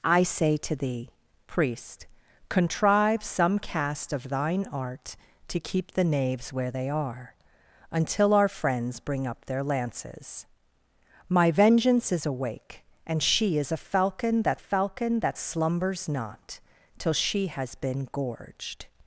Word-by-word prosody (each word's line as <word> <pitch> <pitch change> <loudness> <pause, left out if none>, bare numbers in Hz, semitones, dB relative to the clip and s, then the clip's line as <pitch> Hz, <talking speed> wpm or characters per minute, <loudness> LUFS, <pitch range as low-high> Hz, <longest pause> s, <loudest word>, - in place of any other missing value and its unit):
I 175 +2 +6
say 155 -4 +2
to 155 +1 -3
thee, 125 -3 -5 0.4
priest, 135 -9 -3 0.4
contrive 210 +4 +4
some 185 +2 +2
cast 145 -7 -3
of 135 -3 -5
thine 155 +8 -1
art 130 -2 -7 0.3
to 175 - -2
keep 185 +2 -4
the 185 - +2
knaves 130 -6 0
where 130 -1 -3
they 130 +1 -4
are, 130 -4 -5 0.6
until 205 +6 +3
our 205 -1 +7
friends 125 - -2
bring 135 -1 -4
up 120 - -8
their 135 +1 -3
lances. 130 -5 -5 0.8
My 175 -2 +6
vengeance 230 +6 +6
is 170 -4 -1
awake, 130 -5 -5 0.2
and 160 -1 -2
she 195 -6 +4
is 145 0 -3
a 160 - 0
falcon 195 +7 +1
that - - 0
falcon 200 +4 -1
that - - -1
slumbers 175 +3 -1
not 130 -8 -6 0.4
till 160 - 0
she 195 +4 +1
has 135 -5 -6
been 135 0 -4
gorged." 130 -5 -7
160 Hz, 140 wpm, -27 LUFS, 130-190 Hz, 0.8 s, our